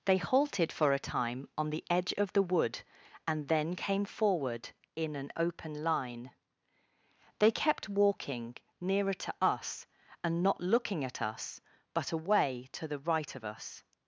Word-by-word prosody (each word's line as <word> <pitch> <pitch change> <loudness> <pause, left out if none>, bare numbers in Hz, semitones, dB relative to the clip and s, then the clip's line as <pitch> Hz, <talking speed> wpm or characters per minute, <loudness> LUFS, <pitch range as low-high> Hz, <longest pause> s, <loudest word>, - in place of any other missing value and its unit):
They 190 -1 +6
halted 255 - +2
for 150 -3 +3
a 140 - +2
time 125 0 -2
on 155 0 0
the 155 +1 -3
edge 180 +1 +2
of 205 -2 0
the 200 - +6
wood 175 -11 +1 0.5
and 155 -3 -1
then 160 +2 +2
came 195 +2 0
forward 150 - 0 0.2
in 160 -2 -2
an 140 0 -6
open 160 -3 -2
line. 125 -6 -1 1.1
They 215 +1 +8
kept 300 -1 +1
walking 145 -13 +1 0.2
nearer 195 +2 +2
to - - -5
us - - +1 0.4
and 170 0 +1
not 195 -2 +3
looking 190 - +1
at 130 - -6
us, 110 +1 -4 0.3
but - - -1
away 160 -8 +2
to 160 - -5
the 145 -1 -4
right 160 -1 -1
of 125 -4 -10
us. 105 0 -8
160 Hz, 160 wpm, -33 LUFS, 140-195 Hz, 1.1 s, They